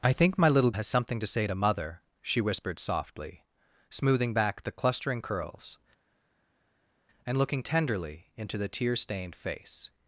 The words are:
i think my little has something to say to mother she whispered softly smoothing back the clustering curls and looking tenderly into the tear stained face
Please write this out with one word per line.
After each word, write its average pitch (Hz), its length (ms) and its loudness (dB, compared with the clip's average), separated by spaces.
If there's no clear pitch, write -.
i 131 100 6
think 180 220 4
my 165 140 6
little 131 220 6
has 104 160 -4
something 120 320 0
to 107 80 -2
say 107 180 0
to 98 80 -2
mother 95 480 0
she - 180 0
whispered 98 400 -2
softly - 640 -4
smoothing 123 460 2
back 107 300 0
the - 80 -4
clustering 127 500 -2
curls - 560 -8
and 127 120 0
looking 135 240 0
tenderly 101 640 -2
into 110 220 -6
the 101 100 -2
tear 120 280 0
stained 92 380 -4
face - 540 -8